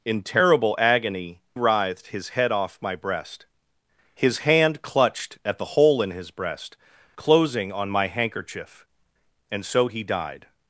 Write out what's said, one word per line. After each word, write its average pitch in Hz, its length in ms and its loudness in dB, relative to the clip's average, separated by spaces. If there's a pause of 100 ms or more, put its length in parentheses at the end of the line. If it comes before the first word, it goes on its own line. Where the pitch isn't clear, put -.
In 110 200 -4
terrible 151 560 4
agony 104 600 0 (120)
writhed 107 540 0
his 98 240 -10
head 123 200 0
off 101 300 -4
my 95 140 -6
breast. 87 520 -8 (680)
His 123 240 0
hand 156 440 2
clutched - 640 -2
at 101 140 -4
the 101 60 -6
hole 143 380 4
in 95 80 -2
his 87 200 -12
breast, - 460 -10 (380)
closing 139 560 2
on 98 180 -6
my 98 180 0
handkerchief. 101 760 -8 (680)
And 101 140 -8
so 123 220 0
he 113 160 -8
died. 85 440 -6 (220)